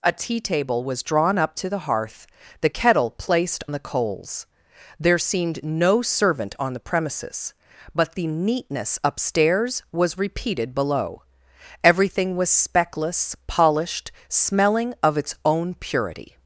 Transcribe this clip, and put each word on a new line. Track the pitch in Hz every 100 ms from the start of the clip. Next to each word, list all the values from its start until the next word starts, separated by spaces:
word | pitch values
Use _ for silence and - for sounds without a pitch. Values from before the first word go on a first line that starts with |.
A | 175
tea | 170 - 233
table | 233 160 135 120
was | 131 127
drawn | - 151 165 196
up | 160 -
to | 185
the | 196
hearth, | 151 110 110 - - _ - -
the | 156
kettle | - 247 185 120
placed | - - 170 175 - -
the | 143
coals. | - 135 113 95 - - - _ _ - - -
There | 160 175
seemed | - 185 170 156
no | 156 160 175 226
servant | 240 - 202 139 98 -
on | 131
the | 123
premises, | - 170 156 - - - - _ _ - -
but | 165 160
the | - 165
neatness | 156 196 247 - 135 - -
upstairs | 143 - - 165 156 185 240 - _
was | 170 175 180
repeated | 196 - 247 151 120
below; | 131 143 139 90 90 _ _ _ _ - -
everything | 165 175 196 - 185
was | 180 180
speckless, | - - 180 170 - 156 - - - -
polished, | - 160 151 170 - - - -
smelling | - - 196 202 220 240 240
of | 156 147
its | 143 -
own | 156 160 175
purity. | 180 - 135 98 80 - _